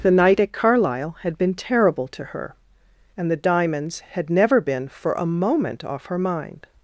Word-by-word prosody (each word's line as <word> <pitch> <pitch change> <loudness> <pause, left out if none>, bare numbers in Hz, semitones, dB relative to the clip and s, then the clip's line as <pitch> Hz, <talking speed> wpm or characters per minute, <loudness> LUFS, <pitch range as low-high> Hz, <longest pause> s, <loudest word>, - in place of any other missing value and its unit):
The 190 - +5
night 185 +2 +6
at 205 -1 +2
Carlisle 175 - +1
had 170 -3 -5
been 185 +1 +1
terrible 190 - +1
to - - -12
her, - - -10 0.6
and 175 -2 -4
the 165 - +2
diamonds 165 -2 -1
had 170 -3 -8
never 220 +8 +5
been 135 -1 -4
for - - -4
a 175 - -3
moment 190 - -1
off 140 -1 -8
her 180 - -5
mind. 180 -2 -5
175 Hz, 185 wpm, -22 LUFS, 160-190 Hz, 0.6 s, night